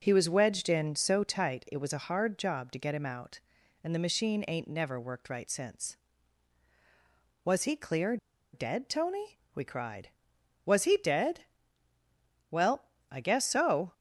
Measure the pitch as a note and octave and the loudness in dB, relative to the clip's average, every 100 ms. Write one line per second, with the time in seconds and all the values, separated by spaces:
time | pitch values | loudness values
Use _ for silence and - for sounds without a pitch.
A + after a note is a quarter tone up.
0 | - F#3+ E3 F#3 G#3+ F#3+ - D#3+ D#3 D3 | 6 6 6 4 4 2 2 2 2 -2
1 | - G3 G3+ - E3 B2+ - C#3+ C#3 C#3+ | 2 2 2 0 -2 -2 -6 -6 -4 -6
2 | - F3+ A3+ F#3+ F#3+ C#3+ B2+ B2+ D3 D3 | -2 0 0 -2 -4 -4 -6 -6 -4 -4
3 | C#3+ B2 - - _ _ _ _ D#3+ E3 | -4 -8 -12 -20 _ _ _ _ -4 -2
4 | F3 - A3 G#3 G3+ E3 - D#3 D3+ B2+ | 0 0 0 0 -2 -4 -4 -4 -4 -4
5 | A#2+ B2 - B2 - - B2 - - - | -6 -10 -8 -10 -6 -6 -8 -8 -12 -12
6 | _ _ _ _ _ _ _ _ _ _ | _ _ _ _ _ _ _ _ _ _
7 | _ _ _ _ - F#3 - D4+ - D#3+ | _ _ _ _ 0 2 2 -4 -2 0
8 | F#3+ A#3+ _ _ _ - A#2 G3 C4+ D4+ | 0 -2 _ _ _ -8 -4 -4 -4 -2
9 | E4+ G4 G#4+ _ _ - C3+ B2+ A#2+ G#2 | -2 -4 -8 _ _ -10 -8 -6 -8 -10
10 | - _ _ _ _ _ - G3+ D#4 G4+ | -16 _ _ _ _ _ 2 4 6 2
11 | E3 C#3+ C4+ F4 - _ _ _ _ _ | 4 2 2 -2 -12 _ _ _ _ _
12 | _ _ _ _ _ D#3+ F#3 C4+ _ _ | _ _ _ _ _ 2 2 2 _ _
13 | _ C3 B2 B3 - C4+ E4 D3+ F3+ _ | _ -6 0 0 2 2 4 2 0 _